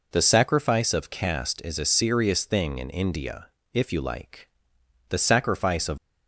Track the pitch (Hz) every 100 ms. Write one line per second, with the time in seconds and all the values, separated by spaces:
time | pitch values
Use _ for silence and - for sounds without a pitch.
0 | _ 87 - 113 120 147 - 113 120 82
1 | - - 92 76 - - 82 78 73 -
2 | 113 120 107 90 - 104 80 65 65 85
3 | 95 78 65 57 - _ _ 120 131 85
4 | 64 60 - - - _ _ _ _ _
5 | _ 90 - 117 120 92 95 85 - 76
6 | _ _